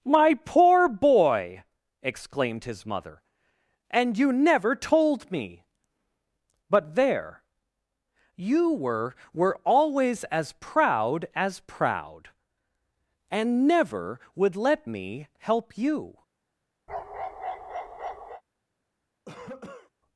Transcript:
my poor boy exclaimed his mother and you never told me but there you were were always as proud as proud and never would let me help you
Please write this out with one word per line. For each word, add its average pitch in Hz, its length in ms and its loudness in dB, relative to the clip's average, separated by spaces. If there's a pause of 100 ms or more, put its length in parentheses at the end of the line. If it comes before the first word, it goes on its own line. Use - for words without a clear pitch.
my 311 300 6
poor 359 560 6
boy 147 720 2 (380)
exclaimed 123 640 -4
his 110 240 -12
mother 90 340 -10 (680)
and 240 300 -2
you 269 160 2
never 262 420 2
told 302 540 0
me 98 360 -8 (1040)
but 160 240 0
there 165 480 -2 (920)
you 311 380 0
were 123 400 -2 (180)
were 185 320 0
always 262 680 2
as 156 220 -4
proud 165 840 0
as 185 320 -4
proud 85 600 -4 (1000)
and 240 380 0
never 123 520 0 (140)
would 185 220 0
let 262 340 -2
me 110 400 -10 (120)
help 226 380 -4
you 233 400 -6 (4000)